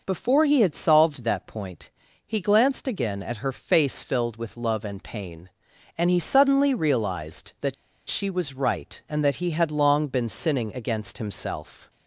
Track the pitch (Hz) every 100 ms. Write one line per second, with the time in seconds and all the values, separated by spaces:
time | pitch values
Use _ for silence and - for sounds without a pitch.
0 | - 180 - 277 311 285 190 - - 151
1 | 160 139 117 98 - 113 98 87 - _
2 | _ _ _ 214 190 208 262 269 - 190
3 | 113 101 92 107 135 - _ 170 143 -
4 | - 131 120 113 117 - 117 110 104 98
5 | - 107 95 82 92 _ _ _ _ -
6 | 175 180 - 269 277 277 285 240 156 127
7 | 104 87 78 - - _ 139 - _ _
8 | - - 196 180 151 131 131 90 73 -
9 | _ 151 147 135 175 160 160 151 143 143
10 | 147 127 117 - 170 139 110 127 117 110
11 | 104 - 107 - 101 82 76 - - _